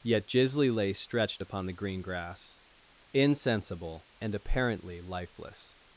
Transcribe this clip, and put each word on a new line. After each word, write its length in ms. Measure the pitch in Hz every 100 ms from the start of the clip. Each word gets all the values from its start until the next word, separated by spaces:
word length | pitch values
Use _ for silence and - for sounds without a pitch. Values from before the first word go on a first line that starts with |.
Yet 240 | 117 110 101
Gisli 460 | 127 131 143 135
lay 200 | 113 98
stretched 500 | 98 - 120 107 -
upon 240 | 95 101
the 80 | 92
green 280 | 90 101 92
grass, 580 | 92 90 85 85 - - - - - - -
insensible, 960 | 135 139 143 131 110 - 87 85 80 - -
and 140 | 113 101
apparently 640 | - 131 123 101 90 87
lifeless. 760 | 87 90 90 - - - - - -